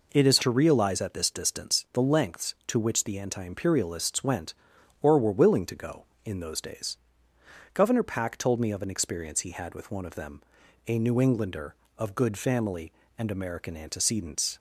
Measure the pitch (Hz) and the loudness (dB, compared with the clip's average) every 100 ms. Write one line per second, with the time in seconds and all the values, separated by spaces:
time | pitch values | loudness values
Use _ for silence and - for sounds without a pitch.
0 | _ 147 135 131 135 120 160 135 101 95 | _ 6 6 6 4 4 6 6 4 0
1 | 95 - 87 - 82 - - - - - | -4 -2 -2 -2 -4 -4 -2 -2 0 0
2 | 131 156 107 - - - - 120 110 107 | 2 2 0 -6 -10 -10 -4 -2 0 -2
3 | - 98 98 98 90 90 175 151 85 85 | -4 -8 -8 -8 -10 -2 2 2 0 -4
4 | - - 139 117 80 - _ _ _ _ | -4 -2 -2 -2 -4 -16 _ _ _ _
5 | 143 156 110 98 190 151 85 - 82 73 | 4 4 4 6 6 4 -2 -10 -12 -12
6 | _ _ 113 95 82 - - - - - | _ _ -8 -6 -6 -8 -10 -10 -10 -10
7 | _ _ _ _ - - - - 208 247 | _ _ _ _ -20 -20 -10 2 4 4
8 | - - 113 - 131 120 113 101 98 92 | 0 -2 -4 -2 0 0 0 -2 -6 -4
9 | - 87 80 76 90 85 85 87 - 98 | -4 -4 -4 -6 -6 -10 -10 -10 -8 -8
10 | 87 - 76 71 _ _ - _ - 117 | -8 -10 -12 -14 _ _ -20 _ -4 0
11 | 117 120 131 113 104 82 73 _ _ - | 2 4 4 2 -2 -6 -12 _ _ -8
12 | 110 95 120 101 135 123 107 87 80 _ | -6 0 0 0 -2 0 -2 -4 -10 _
13 | _ - 110 95 92 85 - 80 80 95 | _ -6 -4 -4 -6 -6 -10 -12 -10 -4
14 | - 110 85 - - - | -2 -2 -4 -4 -6 -4